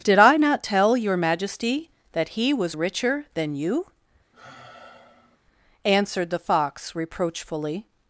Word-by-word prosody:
"Did 205 Hz, -2 st, +5 dB
I 225 Hz, +7 st, +11 dB
not 295 Hz, -3 st, +3 dB
tell 205 Hz, +3 st, +3 dB
your 205 Hz, -7 st, 0 dB
Majesty 200 Hz, -, -2 dB, 0.2 s
that 160 Hz, -1 st, -2 dB
he 235 Hz, -, 0 dB
was 175 Hz, -, -3 dB
richer 245 Hz, -, -2 dB
than 155 Hz, -3 st, -4 dB
you?" 195 Hz, -, -3 dB, 2.0 s
answered 195 Hz, -3 st, +1 dB
the 175 Hz, -, -2 dB
fox 150 Hz, -3 st, -2 dB
reproachfully. 165 Hz, +1 st, -6 dB
195 Hz, 120 wpm, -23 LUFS, 165-240 Hz, 2.0 s, I